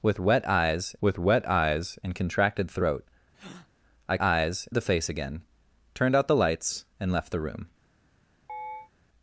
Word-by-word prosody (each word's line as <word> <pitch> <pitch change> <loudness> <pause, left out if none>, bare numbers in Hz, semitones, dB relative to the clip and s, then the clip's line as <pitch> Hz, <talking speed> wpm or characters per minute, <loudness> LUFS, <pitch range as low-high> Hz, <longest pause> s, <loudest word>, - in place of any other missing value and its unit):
With 105 -3 +2
wet 105 +5 +3
eyes 85 -1 +1
with 100 -3 +1
wet 100 +5 +3
eyes 80 -1 +1
and 90 -2 -6
contracted 100 0 0
throat, - - -2 1.0
I - - +1
eyes 80 +2 +1
the 120 - +1
face 85 -8 0
again, 75 +2 -7 0.5
turned 130 +1 +3
out 140 - +3
the 150 - +5
lights, 80 - 0
and 90 -1 -2
left 85 - -2
the - - -3
room. - - -8
90 Hz, 145 wpm, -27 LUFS, 80-100 Hz, 1.0 s, the